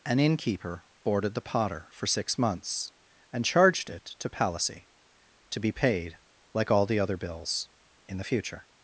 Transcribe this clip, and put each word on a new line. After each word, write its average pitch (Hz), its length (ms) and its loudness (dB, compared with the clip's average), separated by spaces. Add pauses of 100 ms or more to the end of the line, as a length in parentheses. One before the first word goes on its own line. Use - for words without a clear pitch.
An 127 160 2
innkeeper 120 640 0 (180)
boarded 104 320 2
the 120 120 -6
potter 95 440 -2
for - 160 -6
six - 280 -2
months, - 560 -2 (400)
and 120 140 -4
charged - 420 6
it 87 180 -12 (120)
to - 140 -4
Palissy, - 580 -2 (640)
to - 80 -6
be 107 120 2
paid, 90 460 0 (360)
like 110 180 0
all 101 160 6
the 107 120 2
other 95 180 0
bills, 82 520 -8 (380)
in 95 100 -8
the 92 60 -6
future. - 480 -4 (140)